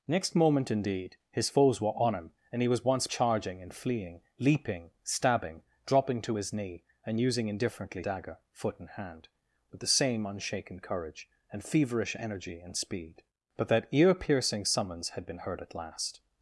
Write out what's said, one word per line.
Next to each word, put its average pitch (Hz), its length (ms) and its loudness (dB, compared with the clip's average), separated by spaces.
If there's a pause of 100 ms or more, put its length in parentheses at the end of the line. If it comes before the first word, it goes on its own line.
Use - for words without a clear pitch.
Next 180 280 0
moment, 156 360 6
indeed, 98 460 -2 (120)
his - 200 0
foes 139 300 6
were 107 100 2
on 117 260 2
him, 82 160 -10 (200)
and 123 100 -2
he 120 60 4
was 120 160 2
once 131 280 2
charging 107 560 0
and 90 100 -12
fleeing, 95 480 -4 (180)
leaping, 113 520 0 (140)
stabbing, 107 580 0 (240)
dropping 135 360 4
to 110 160 0
his 101 180 -2
knee, 95 320 -8 (200)
and 110 160 0
using 117 280 2
indifferently 104 540 -4
dagger, 90 380 -6 (120)
foot - 280 -4
and 90 120 -14
hand, 85 360 -12 (420)
with 101 100 -16
the - 80 -6
same 120 380 2
unshaken 98 540 -8
courage 85 500 -6 (220)
and 104 120 -10
feverish 120 540 0
energy 90 420 -8
and 87 160 -14
speed. 85 460 -8 (340)
But 110 120 -2
that 113 240 4
ear 170 220 8
piercing 127 520 0
summons 87 440 -2
had 92 160 -10
been 87 140 -10
heard 90 220 -6
at - 140 -14
last. - 460 -8 (200)